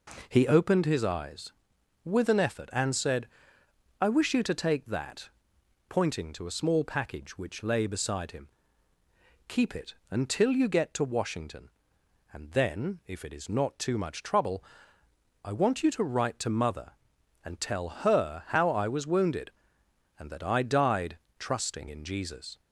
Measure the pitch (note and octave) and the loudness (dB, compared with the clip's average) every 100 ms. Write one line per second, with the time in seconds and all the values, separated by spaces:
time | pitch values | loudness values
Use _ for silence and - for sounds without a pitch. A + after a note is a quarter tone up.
0 | - - - B2+ B2+ D#3 D#3+ F#3+ D3+ D3 | -18 -18 2 4 8 6 6 4 4 2
1 | G#2+ F2 C#2+ D2 - _ _ _ _ _ | 0 -2 -6 -12 -16 _ _ _ _ _
2 | E3 A3+ A#3 G#3+ E3 - C#2+ B2 C3+ B2+ | 0 2 4 4 2 -2 -6 -2 0 0
3 | D3 B2+ A#2 - - _ _ _ _ _ | 0 0 -4 -20 -20 _ _ _ _ _
4 | G3+ B3+ D4+ C4 G#3+ D#3+ E3 D3 A2 F#2+ | 2 2 2 2 0 0 0 0 -2 -6
5 | C#2 - - _ _ _ _ _ _ - | -6 -14 -18 _ _ _ _ _ _ 0
6 | E3+ - D#2+ D2+ F2 - D#3 D#3+ C#3+ D3 | 0 0 -8 -8 -8 -2 2 2 2 -4
7 | - D2 C#2+ - F2+ - G#2+ A#2 A2 G2+ | -4 -10 -12 -10 -10 -6 0 0 0 -2
8 | - G2 E2+ D2+ C#2 _ _ _ _ _ | -2 -4 -6 -12 -18 _ _ _ _ _
9 | _ _ _ _ - - A#3+ - - - | _ _ _ _ -4 0 0 -2 -12 -20
10 | _ A2 C3 - A#3 C4 B3 E3+ D#3 - | _ -2 0 4 4 6 4 4 2 0
11 | C#3 A#2 G2+ F2 D#2 - - _ _ _ | 0 0 -2 -6 -10 -12 -18 _ _ _
12 | _ _ _ D2 D2 B2+ A#2+ D#2+ D#3+ F#3 | _ _ _ -14 -2 0 0 0 -4 -6
13 | - F#2 D2+ D2 - A2 C#3 - - A#2 | -10 -10 -10 -12 -4 -2 -2 -2 -2 -2
14 | E2+ - - G#3 C3+ F#2+ - - - _ | -2 -6 0 0 2 -6 -8 -20 -20 _
15 | _ _ _ _ - G#2+ G#3 C4 D#4+ - | _ _ _ _ -10 0 2 4 0 2
16 | F3 B2 A#2 - A#2+ A2 A#2+ G#2 B1+ _ | 0 2 0 -2 0 2 2 0 -12 _
17 | _ _ _ _ - F2 - F#2+ F2 - | _ _ _ _ -12 -8 -4 -4 -4 0
18 | G#3 G3 D#2+ D#2 - D#3 F3 A2+ G#2 C#3+ | 4 4 2 -6 -2 2 2 2 0 -2
19 | C#3+ F3+ F#3 G#2 - _ _ _ _ _ | 0 2 2 0 -6 _ _ _ _ _
20 | _ _ D2+ C#2+ E2+ A#2+ B2 C#3 C3+ G2+ | _ _ -12 -6 0 0 2 2 4 2
21 | F2 - _ _ - B2+ - - - D2+ | -2 -8 _ _ -6 -4 -4 -6 -12 -12
22 | D2+ G2 F2 C#2 - - _ | -6 -4 -6 -10 -16 -18 _